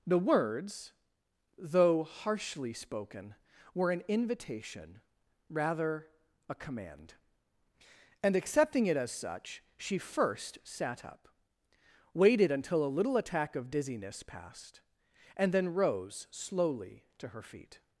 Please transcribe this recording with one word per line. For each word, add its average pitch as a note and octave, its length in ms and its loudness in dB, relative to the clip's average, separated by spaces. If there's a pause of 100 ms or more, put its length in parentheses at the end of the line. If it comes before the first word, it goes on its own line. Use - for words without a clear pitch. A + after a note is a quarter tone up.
The F3 140 4
words, F3+ 720 0 (640)
though E3+ 460 6
harshly D#3 720 -4
spoken, G#2 640 -10 (400)
were F3+ 160 2
an F3 160 -2
invitation B2 920 -4 (460)
rather D#3 600 -2 (420)
a C3+ 60 -6
command, E2+ 580 -10 (1080)
and G3 120 4
accepting C4+ 520 2
it D#3+ 100 4
as B2 140 -2
such, - 500 -10 (160)
she - 200 -4
first - 680 -2
sat - 420 -6
up, - 220 -18 (880)
waited G3 380 8
until C#3+ 320 2
a C#3 120 -2
little A#3 200 2
attack E3 400 0
of B2+ 140 -6
dizziness B2+ 540 -4
passed - 580 -16 (560)
and F#3+ 160 2
then F#3 200 2
rose A2 580 0
slowly C3+ 760 -2 (120)
to B2+ 120 -10
her - 120 -12
feet. - 400 -18 (200)